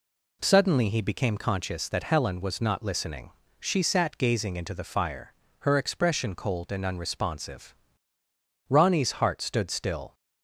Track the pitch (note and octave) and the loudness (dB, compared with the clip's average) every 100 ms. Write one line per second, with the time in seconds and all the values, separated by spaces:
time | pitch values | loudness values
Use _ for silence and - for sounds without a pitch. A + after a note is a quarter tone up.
0 | _ _ _ _ - G3 F#3+ C#3 G#2+ A2+ | _ _ _ _ 4 6 6 2 2 0
1 | G#2 - B2 G#2 - G2 - E2+ - F#2+ | -2 0 0 0 0 -2 -2 -6 -2 -4
2 | - D#3+ A2+ F2+ F#2+ - A2+ G2 G#2+ F2+ | 2 2 2 -2 -4 -2 -2 -2 -2 -4
3 | D#2+ C#2+ - _ _ _ - G3 F3 F#3 | -4 -8 -14 _ _ _ -2 0 2 2
4 | E3 - A#2+ A#2 G#2+ F2 E2+ E2+ - - | 0 0 0 2 -2 -4 -6 -8 -4 -2
5 | E2+ C2 - _ _ _ C#3+ C#3+ - - | -2 -4 -14 _ _ _ 0 2 0 0
6 | F3 D#3 A2+ F2+ G#2+ F2+ E2+ G2 F#2+ F2+ | 0 0 -4 -4 -4 -4 -4 -2 -2 -4
7 | E2 - F2+ D2+ - B1+ - _ _ _ | -6 -4 -4 -4 -10 -14 -18 _ _ _
8 | _ _ _ _ _ _ _ C#3 F#3 F3 | _ _ _ _ _ _ _ 6 6 4
9 | B2+ - G#2+ E2 - A#2+ F#2 - G2+ D#2+ | 0 0 0 0 -2 -2 -2 -4 -4 -4
10 | C2+ _ _ _ | -8 _ _ _